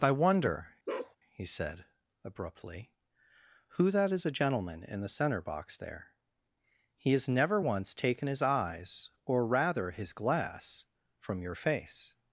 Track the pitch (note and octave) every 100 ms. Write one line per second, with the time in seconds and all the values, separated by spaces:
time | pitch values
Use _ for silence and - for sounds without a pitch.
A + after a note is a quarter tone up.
0 | C#3 C#3 F3 F#3+ C3 D#2+ - _ - -
1 | - _ _ - F#2+ - D#2 E2 - _
2 | _ _ G2+ F#2+ E2+ - F2+ E2+ A#2+ _
3 | _ _ _ _ _ _ _ - F#3 G3+
4 | G3 F#3 E3 C3+ C#3 B2+ F2+ E2 - G2+
5 | G2 - D3+ G#2 D#2+ D#2 - - E2+ D#2
6 | - _ _ _ _ _ _ _ _ _
7 | C3+ C3+ C3 B2+ D#3 G#3 D#3 G2+ F#2+ -
8 | B2+ A#2+ C#3+ C3+ C3+ C#3 F2 E2+ - -
9 | - _ - B2+ A#2 B2 E3 D3+ F2+ F2
10 | G2 - G#2+ D#3+ G2 - - - - _
11 | _ _ - F#2+ F2+ F2 D#3+ C#3+ - -
12 | - _ _